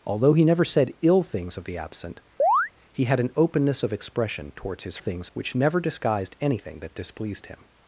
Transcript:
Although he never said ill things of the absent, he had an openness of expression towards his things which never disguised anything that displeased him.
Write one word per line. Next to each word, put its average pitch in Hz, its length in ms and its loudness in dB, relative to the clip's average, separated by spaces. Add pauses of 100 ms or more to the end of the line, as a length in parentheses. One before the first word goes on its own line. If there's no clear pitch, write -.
Although 113 300 4
he 160 120 6
never 165 200 4
said - 360 2
ill 180 220 6
things 87 340 -6
of 87 80 -12
the 87 120 -8
absent, - 440 -8 (680)
he 131 140 -2
had 123 140 2
an 123 160 0
openness 147 480 2
of 113 100 -2
expression 101 600 -4
towards - 280 -8
his 87 140 -4
things 90 380 -6
which - 220 -6
never 156 240 2
disguised 110 600 -2
anything 104 400 -4
that 80 140 -14
displeased 104 540 -8
him. - 180 -18 (220)